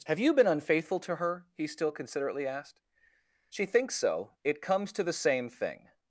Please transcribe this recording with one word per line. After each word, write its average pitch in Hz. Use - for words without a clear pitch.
"Have 156
you 269
been 262
unfaithful 165
to 175
her?" 175
he 151
still 151
considerately 139
asked. 135
"She 196
thinks 247
so 92
it 147
comes 196
to 202
the 170
same 131
thing. -